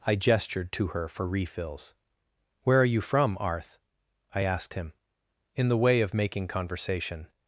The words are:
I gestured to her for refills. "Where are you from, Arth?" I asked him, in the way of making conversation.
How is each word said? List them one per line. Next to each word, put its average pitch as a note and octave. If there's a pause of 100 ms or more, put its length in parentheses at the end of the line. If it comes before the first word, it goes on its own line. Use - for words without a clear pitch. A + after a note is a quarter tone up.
I G#2+
gestured F#2+
to G2+
her E2+
for F2+
refills. F2 (680)
"Where C3
are B2+
you A#2
from, B2+
Arth?" E2+ (560)
I G2
asked F#2
him, E2+ (640)
in B2
the A#2+
way B2
of G2+
making G2+
conversation. F2 (200)